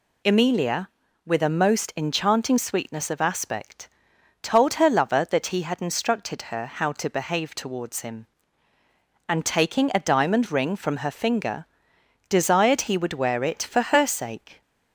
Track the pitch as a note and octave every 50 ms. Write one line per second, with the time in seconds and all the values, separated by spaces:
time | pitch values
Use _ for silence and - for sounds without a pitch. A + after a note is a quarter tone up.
0 | _ _ _ _ _ G3+ G3+ A3 A#3+ C4 B3+ F#3+ C#3 A#2 A#2+ D3 F#3+ _ _ _
1 | _ _ _ _ _ E3 E3+ D3+ D#3 D3+ D#3+ E3 F#3 G3+ A3+ G#3+ - - - -
2 | D#3 D3+ D3 - - G3+ G#3+ A3+ A3+ - B3+ A#3+ - - - F#3 - - - D#3
3 | - - D#3 - D#3 E3+ F#3+ - - _ A#2 G#2 - _ - - - _ _ _
4 | _ _ _ _ _ _ _ _ - - - A3+ B3+ D4+ - - D#4+ D#4 B3+ E3+
5 | C#3 - B2+ C3+ E3 - - D#3+ - - - F#3 D#3+ D#3+ F3+ _ F3+ F3 - -
6 | - - A#3 G#3+ _ - - - - - A#2+ A2+ A#2 C3+ - - D#3+ D3 D3 -
7 | - C#3+ - C3+ - - F3 E3+ D#3+ D3 - - - C3+ B2+ B2 A#2+ A#2 - -
8 | - A#2 A2+ A2 A2 _ _ _ _ _ _ _ _ _ _ _ _ _ _ _
9 | _ _ _ _ _ - E3+ D#3+ D#3+ - - E3+ D#3+ - - C4+ C4+ C#4 - F#3+
10 | - - C#3+ C3+ C#3 E3 G#3 A#3+ A#3+ - D3+ C#3 B2+ D#3 G3 - - D#3 C#3+ B2
11 | C#3 D3 - - - A3+ A#3+ G#3+ E3+ A#2 G#2+ D3 E3 _ _ _ _ _ _ _
12 | _ _ _ _ _ _ - F#3+ E3 - F3+ F#3 G#3 A#3+ C#4 C4+ - - G3 F3+
13 | E3 E3+ E3+ C3 C3 B2 B2 A#2+ B2+ D3+ - - - - - A#3+ A#3 - - C#4+
14 | D4 B3 - - C3+ A#2 A2+ - _ - - _ _ _ _ _ _ _